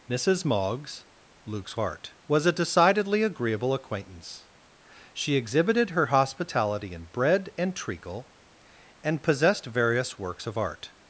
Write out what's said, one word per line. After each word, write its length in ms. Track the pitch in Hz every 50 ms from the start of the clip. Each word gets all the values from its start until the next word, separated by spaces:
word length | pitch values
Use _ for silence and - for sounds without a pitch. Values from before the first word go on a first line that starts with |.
| _
Missus 360 | - 123 127 - 196 190 180 -
Moggs, 640 | 151 117 101 95 95 113 135 147 - - - - - - _ _ _ - - -
Luke's 340 | 107 104 104 95 - - 113
art, 360 | 107 90 - - - - - - _
was 180 | - 147 151 147
a 60 | 180
decidedly 720 | 170 180 170 - - 180 165 185 196 208 202 202 202 214
agreeable 520 | 220 220 165 - 120 113 110 104 120 131 135
acquaintance. 760 | 135 - - 117 98 98 95 92 85 - - - - - - _ - - _ _ _ - - - - - - -
She 220 | - - 151 143
exhibited 560 | 135 117 107 113 151 170 202 220 240 233 -
her 160 | 165 170 151
hospitality 880 | 113 139 135 135 - - - 175 - - 127 110 104 104 104 104 95 87
in 120 | 85 85
bread 440 | 82 - 120 127 147 180 196 190 - -
and 180 | - 175 190 180
treacle, 560 | - - - 95 82 - 87 90 110 131 - _ - - - - _ - - - - - - - - -
and 180 | 151 160 151
possessed 440 | - - 151 127 151 180 208 - -
various 520 | 123 113 123 117 117 117 123 127 - -
works 300 | - 98 90 90 - -
of 100 | 110 101
art. 360 | 113 104 85 76 - - - - - -